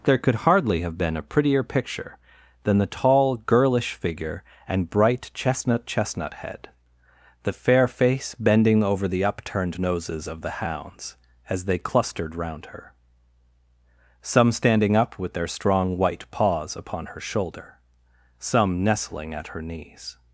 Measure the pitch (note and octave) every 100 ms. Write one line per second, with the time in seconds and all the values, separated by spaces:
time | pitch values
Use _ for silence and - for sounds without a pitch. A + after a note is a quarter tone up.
0 | - C3+ - A2+ D#3+ F#3+ B2+ E2+ E2+ E2
1 | E2+ D#2+ D2+ D3+ D3 C#3 B2+ C#3 - -
2 | - - _ _ _ _ G#2+ G2+ G2 -
3 | C3 C3+ C3+ B2 - A#2 C3+ B2 - -
4 | F2+ D#2+ D#2 E2+ _ - - F#2+ E2+ G#2
5 | A2 B2+ - - B2+ C3 - A#2 - -
6 | G#2 - D2+ - - - - _ _ _
7 | _ _ _ _ - - - B2+ B2 -
8 | B2+ B2+ - - G#2+ A2 A2 G#2+ G2+ G2
9 | G2 F#2 G2 - - G2+ F2+ E2+ F2+ F2
10 | E2+ D#2+ D#2 E2 - - F#2+ D#2 - -
11 | - - _ _ - F#2+ F2+ F2+ - B2
12 | - - D#2+ E2+ E2 D#2 - - - _
13 | _ _ _ _ _ _ _ _ _ _
14 | _ _ - B2+ A#2+ A2+ B2 A2 G#2 G#2
15 | A#2+ - F#2 F2+ E2+ - G2+ F#2+ F#2 F2+
16 | F#2 F2 - - G#2 E2 D#2 - - F2
17 | F2+ - - A2 F2 - - _ _ _
18 | _ _ _ _ - A#2+ G2+ F2+ G2+ G#2+
19 | - D#2 D#2 D2+ D2 E2 D#2+ E2 D#2 -
20 | - - _